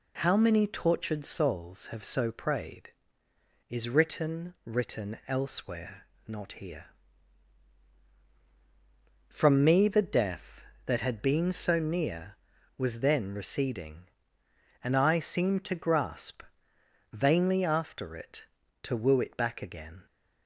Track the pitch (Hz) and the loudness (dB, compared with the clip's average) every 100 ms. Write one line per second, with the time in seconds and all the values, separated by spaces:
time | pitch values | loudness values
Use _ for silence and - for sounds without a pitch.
0 | _ - 170 208 226 220 208 - 170 170 | _ -2 2 6 6 6 2 2 2 2
1 | - 151 143 - 147 92 85 98 - 113 | 0 -4 -4 0 0 0 -6 -12 -10 -8
2 | - - 117 - - 131 80 90 - _ | -4 -2 -2 -2 -4 -2 -6 -14 -20 _
3 | _ _ _ _ _ _ _ 120 117 135 | _ _ _ _ _ _ _ -6 2 2
4 | 160 - 160 165 175 _ - 117 120 - | 2 -2 -4 -4 -8 _ -2 -2 -2 -6
5 | 101 110 - 131 135 - - 85 82 - | -6 -8 -4 -2 -2 -6 -8 -10 -12 -16
6 | _ _ - 107 98 - 95 76 - _ | _ _ -10 -8 -8 -10 -12 -12 -16 _
7 | _ _ _ _ _ _ _ _ _ _ | _ _ _ _ _ _ _ _ _ _
8 | _ _ _ _ _ _ _ _ _ _ | _ _ _ _ _ _ _ _ _ _
9 | _ _ _ - 151 139 147 175 208 214 | _ _ _ 2 4 6 6 6 4 2
10 | 185 131 101 87 - - - - - 120 | 2 0 0 -4 -10 -20 -20 -14 -4 -2
11 | 127 110 135 151 175 180 - 170 156 175 | -2 0 0 0 0 -2 0 0 0 -2
12 | 139 82 90 - _ _ _ - 127 117 | -2 -6 -12 -18 _ _ _ -4 -2 2
13 | 131 151 98 101 - - 139 107 78 78 | 2 2 0 -4 -4 -2 -2 -4 -10 -14
14 | 90 _ _ _ _ _ _ _ 127 131 | -20 _ _ _ _ _ _ _ 0 2
15 | 147 165 - - 180 196 - 170 165 156 | 4 2 0 0 0 0 -2 -4 2 2
16 | 98 78 - - - _ _ _ _ _ | 2 -6 -12 -14 -20 _ _ _ _ _
17 | _ 107 139 170 180 190 175 156 156 - | _ 0 4 4 4 2 2 0 -2 -8
18 | 85 80 - - - _ _ _ - 117 | -8 -10 -12 -16 -20 _ _ _ -6 0
19 | 120 131 117 - 117 - 95 85 78 87 | 4 2 2 -2 -4 -4 -12 -10 -12 -16
20 | _ _ _ _ | _ _ _ _